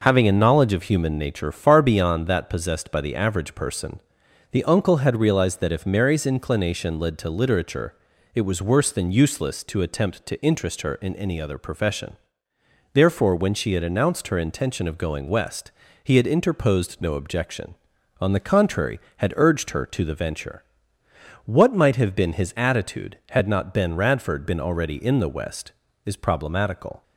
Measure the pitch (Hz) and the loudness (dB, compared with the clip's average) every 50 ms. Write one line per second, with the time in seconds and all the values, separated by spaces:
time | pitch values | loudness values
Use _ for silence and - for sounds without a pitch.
0 | - 131 131 127 117 104 98 101 107 117 135 151 135 107 98 87 - - 104 90 | 4 6 6 6 6 6 6 6 6 6 6 6 4 4 2 -2 0 0 0 2
1 | 82 80 78 76 76 71 - - 78 76 - - - - 151 156 143 131 110 98 | 2 0 -2 -2 -4 -4 -6 -6 -6 -8 -8 0 4 6 6 8 6 4 4 4
2 | 90 87 85 82 82 87 92 82 73 - - 87 85 90 82 80 - - - 76 | 2 2 0 0 0 0 -2 -2 -2 -4 -6 -4 -2 -4 -4 -4 -6 -4 -4 -4
3 | 71 73 62 67 101 110 104 92 73 - - - 76 65 - - - 73 - - | -4 -4 -4 -2 -2 0 0 -2 -4 -4 -8 -6 -6 -6 -6 -8 -10 -10 -12 -14
4 | _ _ _ _ _ _ _ _ _ _ - 131 - 139 165 202 - - 180 143 | _ _ _ _ _ _ _ _ _ _ -2 -2 2 4 2 4 4 2 2 4
5 | 131 143 120 110 110 107 98 95 92 92 - - 95 82 82 78 - 95 95 104 | 2 0 2 4 2 4 4 4 2 0 0 -2 -2 -2 -2 -2 -2 0 0 2
6 | 123 135 156 151 - 139 131 127 - - 127 107 90 85 87 - - 87 80 78 | 2 2 2 0 0 -2 -2 -2 -2 -2 -2 0 0 -2 -4 -4 -4 -4 -4 -2
7 | 82 82 80 - - 82 80 95 123 131 113 87 78 - - 67 55 - _ _ | -4 -4 -6 -6 -8 -6 -4 -2 0 0 0 0 -2 -4 -8 -10 -10 -10 _ _
8 | _ _ _ _ _ _ _ 120 104 95 92 87 95 101 127 147 143 - - 104 | _ _ _ _ _ _ _ -2 -2 -2 -2 -4 0 2 2 2 2 2 -2 -2
9 | 90 90 92 120 143 143 - - 80 69 - - - - - 101 90 85 - - | -2 0 4 4 4 2 2 -4 -6 -6 -6 -8 -12 -6 -2 -2 -2 -2 -2 -4
10 | 113 92 - - _ - - - - 151 160 - - 82 - - - 78 69 - | -4 -4 -4 -8 _ -10 -10 -2 0 -2 0 0 -4 -8 -8 -6 -6 -6 -6 -6
11 | - 95 90 - 101 98 85 80 78 71 71 69 - - 76 - 107 107 104 - | -6 -8 -8 -6 -6 -6 -4 -6 -6 -8 -10 -12 -10 -12 -6 -2 -2 -2 -2 -4
12 | - - - _ _ _ _ _ _ _ _ _ _ _ _ _ _ _ _ 135 | -12 -14 -16 _ _ _ _ _ _ _ _ _ _ _ _ _ _ _ _ 4
13 | 151 170 - - 120 98 90 82 92 95 104 - - 110 95 87 85 85 87 107 | 4 4 4 2 2 2 2 2 2 0 0 0 -2 -2 -2 0 -2 -2 0 0
14 | 135 175 175 - - - 98 87 82 80 - - 131 131 - - 90 82 80 82 | 0 0 -2 -4 -6 -4 -4 -2 -2 -4 -4 -4 -6 -6 -4 -4 -6 -6 -4 -4
15 | 90 80 76 71 67 73 98 113 85 - - - - - _ _ _ _ _ _ | -6 -6 -4 -6 -4 -4 -2 -4 -4 -4 -10 -14 -14 -16 _ _ _ _ _ _
16 | _ - 131 127 120 - 147 170 - 180 156 - - 120 98 92 87 - - _ | _ 2 4 4 4 4 0 0 0 -2 -4 0 0 2 2 2 0 -4 -6 _
17 | - 82 73 71 71 - - 85 80 - - - - - - _ _ _ _ _ | -4 -4 -4 -4 -6 -6 -6 -6 -6 -6 -10 -14 -14 -14 -18 _ _ _ _ _
18 | _ _ _ _ 92 95 98 98 - - 190 202 208 185 - - 76 60 53 - | _ _ _ _ -2 0 0 0 0 2 2 4 4 2 0 -4 -4 -4 -6 -10
19 | _ _ _ _ - 92 - - 151 165 160 - - - - 71 64 - - - | _ _ _ _ -4 -2 2 4 4 4 4 2 -4 -6 -4 -6 -6 -4 -4 -4
20 | 90 78 78 - 87 80 76 - - - - - _ _ _ _ _ _ _ _ | -4 -4 -2 -4 -4 -4 -4 -6 -10 -12 -14 -16 _ _ _ _ _ _ _ _
21 | _ _ _ - - - - - _ - 110 139 214 262 254 190 156 143 131 135 | _ _ _ -20 -20 -20 -20 -16 _ 0 6 6 6 6 6 4 4 4 4 2
22 | 120 98 95 104 95 82 80 - 92 85 - 113 123 127 131 117 92 - - - | 0 0 2 0 0 0 0 -2 -4 -4 -2 -2 0 0 0 0 -2 -4 -10 -12
23 | 92 92 - _ _ _ - 131 98 104 107 95 - 98 - 110 95 85 82 82 | -12 -12 -14 _ _ _ -2 0 0 2 0 -2 -2 -2 -2 -2 0 0 0 0
24 | 101 123 139 120 - - 80 71 73 90 90 82 67 87 87 82 82 78 76 67 | 2 0 0 0 -2 -6 -6 -4 -4 -4 -4 -4 -2 -4 -2 -2 -2 -4 -6 -4
25 | - 120 139 135 92 71 69 69 50 - - - - - _ _ _ _ _ _ | -2 0 0 2 0 -2 -4 -6 -8 -8 -10 -14 -16 -18 _ _ _ _ _ _
26 | _ 104 95 _ - - 85 73 76 76 82 95 104 98 90 _ - - - - | _ -10 -10 _ -2 -2 -2 -2 -2 -4 -2 -2 -2 -2 -4 _ -12 -14 -14 -14
27 | _ _ _ | _ _ _